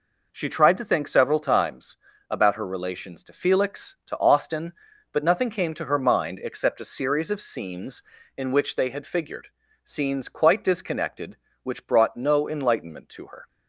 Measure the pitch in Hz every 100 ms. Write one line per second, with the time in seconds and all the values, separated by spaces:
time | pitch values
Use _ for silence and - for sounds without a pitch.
0 | _ _ _ - 143 - 156 190 226 160
1 | 147 147 131 151 147 110 82 64 - -
2 | _ _ _ 104 104 107 98 92 92 90
3 | 95 87 - - 180 190 196 - - -
4 | - - 113 143 - 156 165 _ _ _
5 | _ - 156 180 247 202 165 151 131 143
6 | 127 101 80 95 113 - 127 - 113 -
7 | 135 147 160 202 - 135 95 90 113 -
8 | _ - - - 131 139 - - 127 139
9 | - 175 156 65 - _ _ _ - -
10 | 139 139 123 - 156 208 190 180 - 123
11 | 80 - 87 - _ _ 127 120 _ 120
12 | 113 120 135 147 147 151 131 117 82 76
13 | 65 - 71 - - _